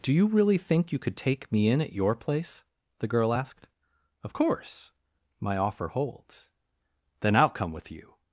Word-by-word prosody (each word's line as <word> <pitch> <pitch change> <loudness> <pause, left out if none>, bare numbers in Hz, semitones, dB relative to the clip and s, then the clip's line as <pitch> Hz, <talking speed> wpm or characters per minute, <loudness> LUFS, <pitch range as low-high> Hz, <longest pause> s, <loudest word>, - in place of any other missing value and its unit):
"Do 135 - +1
you 190 +7 +5
really 210 -2 +4
think 170 -1 0
you 140 - -2
could - - -5
take 135 0 -3
me 105 -1 +3
in 130 +6 +3
at 155 - -5
your 100 +3 +1
place?" 150 +8 -5 0.4
the - - -3
girl 115 0 +2
asked. 130 +3 -4 0.5
"Of - - -12
course. - - -2 0.5
My 100 -2 -2
offer 100 +1 -2
holds." - - -7 0.7
"Then 105 0 +3
I'll 155 +5 +7
come 95 -6 -5
with 80 - -13
you!" - - -18
130 Hz, 180 wpm, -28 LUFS, 105-160 Hz, 0.7 s, I'll